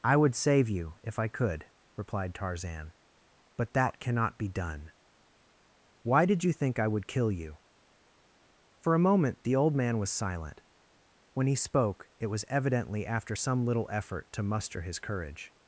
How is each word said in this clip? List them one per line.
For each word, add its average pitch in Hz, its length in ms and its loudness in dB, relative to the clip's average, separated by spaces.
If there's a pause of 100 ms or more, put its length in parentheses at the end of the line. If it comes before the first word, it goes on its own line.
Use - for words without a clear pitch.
"I 131 140 6
would 147 160 6
save 139 340 4
you 85 360 -4
if 110 160 -6
I 113 80 0
could," 92 400 -2 (280)
replied 98 380 -6
Tarzan, 85 600 -8 (640)
"but - 160 -4
that 131 260 0
cannot 120 400 -2
be 104 80 -2
done. 80 440 -6 (1080)
Why 135 240 4
did 185 180 2
you 180 80 2
think 135 280 -2
I 110 80 2
would 107 180 -2
kill 117 260 0
you?" 80 280 -8 (1200)
For 165 160 2
a 165 40 4
moment 175 440 4
the 123 120 2
old 147 200 4
man 120 240 2
was 98 100 -2
silent. 87 520 -4 (720)
When 131 120 0
he 139 100 2
spoke 117 540 0 (100)
it 113 80 -4
was 107 200 -4
evidently 123 580 0
after 113 300 -4
some 127 320 0
little 117 260 0
effort - 420 -6
to 110 100 -4
muster 101 400 -2
his 87 180 -8
courage. 82 520 -8 (140)